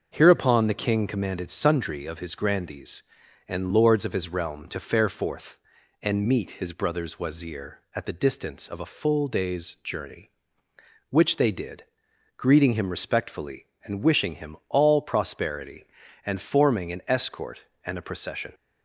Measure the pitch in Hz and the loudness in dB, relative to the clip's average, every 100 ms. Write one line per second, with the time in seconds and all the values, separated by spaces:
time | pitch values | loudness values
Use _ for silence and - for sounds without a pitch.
0 | _ - 165 175 135 120 110 104 - 113 | _ 6 6 8 6 4 4 0 0 0
1 | 104 101 98 92 87 - 143 151 - 73 | 0 -2 -2 -4 -4 2 2 2 -2 -6
2 | 73 82 90 - 104 101 85 71 64 - | -8 -8 -8 -2 -2 -2 -4 -10 -12 -14
3 | _ _ _ _ - 95 92 104 113 110 | _ _ _ _ -8 -4 2 4 6 4
4 | 101 92 82 90 82 76 76 98 - 113 | 2 -4 -4 -4 -4 -8 -10 -10 -2 0
5 | 107 - 87 71 - - _ _ _ _ | 0 0 -6 -6 -14 -20 _ _ _ _
6 | 104 101 104 131 92 - 87 87 92 85 | -2 0 2 0 -2 -8 -8 -4 -4 -2
7 | 85 - 85 80 85 71 69 - _ - | -6 -6 -6 -6 -8 -10 -12 -18 _ -10
8 | 95 87 135 - 80 71 - 85 85 - | -8 0 0 0 -8 -8 -10 -8 -10 -4
9 | 151 151 143 107 92 90 - - - 80 | -2 0 0 -2 -2 -4 -6 -8 -10 -10
10 | 69 73 - _ _ _ _ _ _ _ | -10 -16 -20 _ _ _ _ _ _ _
11 | _ 139 160 - 123 87 69 73 - _ | _ 2 2 2 0 0 -10 -12 -20 _
12 | _ _ _ - 127 147 139 110 98 87 | _ _ _ -2 4 6 6 2 -2 -2
13 | - 117 - - 73 67 _ _ - 101 | 0 0 0 -10 -10 -12 _ _ -8 0
14 | 139 147 95 78 78 78 _ 135 151 151 | 2 2 -2 -8 -14 -16 _ 4 6 4
15 | 143 113 95 - 82 73 69 73 _ _ | 2 -2 -2 -4 -4 -4 -10 -16 _ _
16 | - _ - 98 - 143 147 113 87 92 | -20 _ -6 -6 0 4 4 2 -4 -8
17 | - 127 - - 64 - _ _ - 92 | -2 -2 -2 -6 -12 -12 _ _ -10 -8
18 | - 98 - 78 - - _ _ | -8 -8 -8 -8 -12 -14 _ _